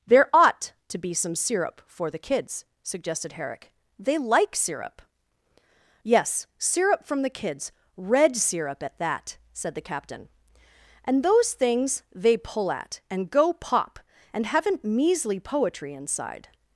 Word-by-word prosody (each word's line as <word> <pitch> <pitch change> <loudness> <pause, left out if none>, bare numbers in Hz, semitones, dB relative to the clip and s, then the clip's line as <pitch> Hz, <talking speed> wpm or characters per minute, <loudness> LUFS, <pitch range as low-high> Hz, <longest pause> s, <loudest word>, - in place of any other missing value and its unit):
'There 260 +4 +8
ought 330 +1 +7
to 200 - -7
be 180 -1 -6
some 170 0 0
syrup 215 +7 -1
for 165 -3 -6
the 160 - -9
kids,' 270 +11 -3 0.2
suggested 165 -4 -6
Herrick; - - -10 0.3
'they 280 +4 0
like 260 - +3
syrup.' - - -2 1.0
'Yes, - - +3
syrup 375 +3 +2
from 285 -3 -2
the 265 - -1
kids, 150 -9 -7 0.2
red 255 - +4
syrup 160 -9 0
at - - -9
that!' 70 - -4 0.2
said - - -7
the - - -7
captain. - - -10 0.8
'And 265 +2 +2
those 465 +5 +5
things 255 - +1
they 230 +5 +4
pull 210 -3 -4
at, - - -7
and 190 -1 -5
go 300 +5 +5
pop, 335 - -2 0.3
and 225 +2 -2
haven't 315 - 0
measly 235 - +1
poetry 175 - -3
inside. 140 +1 -6
230 Hz, 145 wpm, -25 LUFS, 180-290 Hz, 1.0 s, There